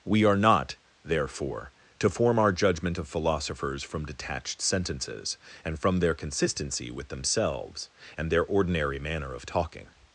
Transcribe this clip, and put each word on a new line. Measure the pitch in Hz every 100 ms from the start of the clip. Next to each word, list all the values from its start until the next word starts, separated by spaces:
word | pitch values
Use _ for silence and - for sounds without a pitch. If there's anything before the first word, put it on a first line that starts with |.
We | - 107
are | 104 101
not, | 110 92 65 - _ _
therefore, | - 80 69 - 69 57 57 _ _ _
to | 104
form | - 120 117
our | 104
judgment | 90 101 90 90 85
of | 78
philosophers | 85 80 78 - 76 71 69
from | - 78 73
detached | - - 65 - -
sentences, | - 95 87 71 - 52 - - - - 82
and | 80
from | 98 92
their | 87
consistency | 76 78 - 175 - 71 - 62
with | 64 67
themselves, | 69 65 113 95 64 50 - - _ - -
and | 80
their | 82
ordinary | 80 98 90 85 71 69
manner | 71 80 69
of | 62 -
talking. | 90 82 - - _ _